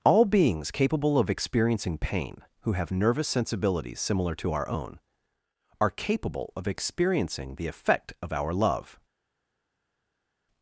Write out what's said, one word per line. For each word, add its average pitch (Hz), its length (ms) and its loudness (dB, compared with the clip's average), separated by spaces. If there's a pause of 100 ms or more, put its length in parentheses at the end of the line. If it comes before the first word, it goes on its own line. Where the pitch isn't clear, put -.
All 196 220 6
beings 151 460 4
capable 143 480 2
of 101 100 2
experiencing 110 680 0
pain, 69 400 -4 (220)
who 117 100 -2
have 90 180 -2
nervous 117 380 2
sensibilities 92 720 -2
similar 92 320 0
to 85 180 -4
our 73 160 -2
own, 73 320 -6 (800)
are 107 120 2
capable - 640 -4
of 92 120 -4
experiencing 101 880 -2
the 80 140 -6
effect - 520 -2
of 82 140 -6
our 73 180 -2
love. 90 480 -2 (1600)